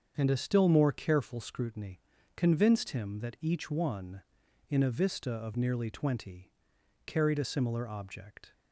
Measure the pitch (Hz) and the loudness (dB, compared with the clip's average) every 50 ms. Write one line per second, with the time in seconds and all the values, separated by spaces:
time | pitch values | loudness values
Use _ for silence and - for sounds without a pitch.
0 | _ _ _ - 139 131 139 127 - - - 196 190 180 165 151 151 147 139 - | _ _ _ 0 2 2 2 0 -2 2 4 4 6 8 6 6 6 4 2 -2
1 | - - 156 147 120 - - 117 - - - - 120 117 110 110 104 98 95 _ | 0 2 2 2 2 -2 -10 -10 -10 -10 -6 -6 -6 -6 -6 -8 -8 -8 -10 _
2 | _ _ _ _ _ _ _ - 175 175 165 151 202 226 233 - - - - 123 | _ _ _ _ _ _ _ 2 4 4 4 6 6 4 4 4 2 -4 -4 -4
3 | 107 101 101 104 110 120 - _ - 160 175 - - - 151 156 170 147 107 98 | -4 -4 -6 -6 -8 -8 -10 _ -2 -2 -2 -2 -4 -4 -2 -2 0 -2 -2 -4
4 | 92 90 92 98 _ _ _ _ _ _ _ _ _ _ 143 139 135 131 117 127 | -6 -10 -12 -14 _ _ _ _ _ _ _ _ _ _ 2 2 2 2 2 0
5 | 185 190 - - - 131 117 113 113 113 104 120 123 123 123 120 117 113 - - | -2 -2 -2 -4 -6 -6 -6 -4 -6 -4 -2 0 0 0 0 -2 -4 -6 -6 -4
6 | - 143 127 113 - 101 90 90 92 _ _ _ _ _ _ _ _ _ _ _ | -2 -2 -2 -2 -6 -10 -14 -16 -18 _ _ _ _ _ _ _ _ _ _ _
7 | _ - - 160 156 151 151 147 135 - - 147 127 117 117 117 120 110 107 104 | _ -4 -2 0 2 2 2 0 -2 -2 -2 -2 0 0 -2 -4 -6 -6 -6 -8
8 | 98 95 - - 95 101 _ - - - _ _ _ _ | -8 -10 -12 -14 -16 -16 _ -20 -20 -20 _ _ _ _